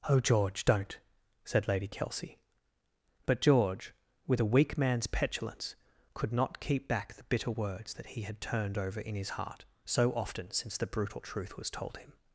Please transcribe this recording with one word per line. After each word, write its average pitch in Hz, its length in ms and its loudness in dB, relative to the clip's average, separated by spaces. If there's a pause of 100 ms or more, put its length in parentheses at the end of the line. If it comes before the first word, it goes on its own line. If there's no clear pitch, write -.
'Oh, 139 100 6
George, 104 460 2
don't,' 101 340 2 (460)
said - 220 2
Lady 98 200 0
Kelsey. - 520 -6 (840)
But 127 160 2
George, 110 520 4 (320)
with 127 140 2
a 117 60 4
weak 127 320 4
man's 127 300 0
petulance, - 680 -4 (380)
could 113 200 -4
not 123 260 0
keep - 280 -2
back 107 260 -4
the - 100 -20
bitter - 280 0
words 104 460 -4
that - 120 -12
he 113 160 -8
had 107 180 -8
turned 104 380 -2
over 95 220 -4
in 107 140 -6
his 98 160 -4
heart - 360 -8 (200)
so 123 300 2
often 95 360 -4
since - 260 -6
the 110 100 -2
brutal 101 340 -4
truth - 360 -8
was - 140 -8
told - 280 -8
him. - 140 -18 (240)